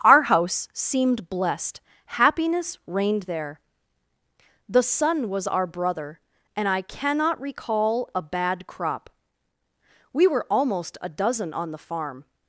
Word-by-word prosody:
Our 295 - +11
house 175 -8 +2
seemed 255 - +1
blessed, 185 -2 -2 0.3
happiness 345 +2 +2
reigned 200 +3 0
there. 160 -5 -6 1.1
The 250 0 +5
sun 280 +1 +1
was 195 -1 -3
our 185 0 0
brother, 170 -3 -4 0.4
and 210 -1 0
I 190 0 +1
cannot 290 - -1
recall 230 -3 -1
a 185 - 0
bad 180 +3 -2
crop. - - -5 1.0
We 335 +7 +6
were 290 -10 +2
almost 200 -11 0
a - - -6
dozen 205 +1 -2
on 170 -1 -4
the 155 - -9
farm. 150 -4 -7
195 Hz, 130 wpm, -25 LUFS, 175-260 Hz, 1.1 s, Our